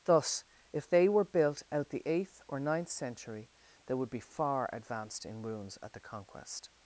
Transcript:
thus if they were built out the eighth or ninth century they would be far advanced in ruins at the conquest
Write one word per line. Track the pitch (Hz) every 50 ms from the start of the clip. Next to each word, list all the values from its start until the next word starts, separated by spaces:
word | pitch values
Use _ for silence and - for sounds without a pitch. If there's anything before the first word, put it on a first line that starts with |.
| _
thus | - 170 156 - - - - - _ _ _ _ _ -
if | 147 - -
they | 175 175 180
were | 196 208 208 196
built | - - 175 151 147 143 - - _
out | 151 147 143 _
the | - 127 -
eighth | 147 160 175 196 - - - -
or | - 143 135
ninth | 139 147 156 165 175 -
century | - - 156 123 120 - - 117 110 107 110 _ _ _ _ - - _ _
they | - 131
would | 127 131 113
be | 127 117
far | - - - - 156 143 139 131 123 - -
advanced | 117 113 - 120 110 107 107 - - -
in | 82 110 110 110
ruins | 113 110 107 101 98 - - -
at | 107 -
the | 101
conquest | - - - 107 95 - - 69 - - - - - - _ _ _